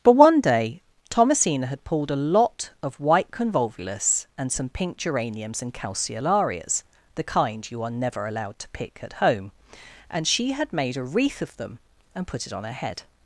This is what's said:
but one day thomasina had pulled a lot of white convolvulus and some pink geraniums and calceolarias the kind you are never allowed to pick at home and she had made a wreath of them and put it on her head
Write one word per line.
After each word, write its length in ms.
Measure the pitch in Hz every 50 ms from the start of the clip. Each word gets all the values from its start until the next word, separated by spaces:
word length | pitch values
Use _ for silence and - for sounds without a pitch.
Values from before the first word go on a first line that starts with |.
| _
but 100 | 247 247
one 280 | 262 294 320 330 302
day 400 | - 143 120 113 113 113 147 - _ _ _ _ _ _
thomasina 580 | - 233 233 262 302 - - 175 151 131 127
had 160 | 123 139 - _
pulled 260 | - 170 151 147 143
a 60 | 143
lot 560 | 139 143 151 175 208 240 - _ - - - _ _
of 180 | - 139 - -
white 300 | 143 147 160 185 - -
convolvulus 960 | - - 240 226 196 139 120 110 - - 90 92 101 101 - - - - - _ _
and 160 | - 135 127
some 180 | - - 135 127
pink 280 | _ - 190 175 -
geraniums 640 | - - 180 143 123 113 117 107 110 110 110 110 -
and 120 | 123 123 -
calceolarias 1080 | - - 104 95 - - - 113 110 131 160 196 208 185 131 92 85 - - - - - _ _ _ _ _ _
the 80 | - 156
kind 460 | - - 180 151 117 107 110 107 -
you 140 | 120 117 113
are 80 | 117
never 340 | 117 120 127 123 - 104 104
allowed 320 | 110 107 110 110 98 - _
to 100 | - -
pick 300 | - - - - _ - -
at 180 | - - -
home 300 | 202 170 123 101 95 98 _ _ _ _ - - - - - - - -
and 180 | - 170 156
she 260 | - - - 233 262 269
had 200 | 277 311 - -
made 240 | 160 135 123 127
a 60 | 135 127
wreath 380 | 127 151 226 269 285 - -
of 140 | 165 - -
them 200 | - 110 98 117 - _ _ _ _ _ _ _
and 120 | 180 180
put 200 | - - 120 -
it 60 | - 104
on 100 | 95 104
her 80 | 110
head 320 | 123 - - 117 87 - - _ _ _ _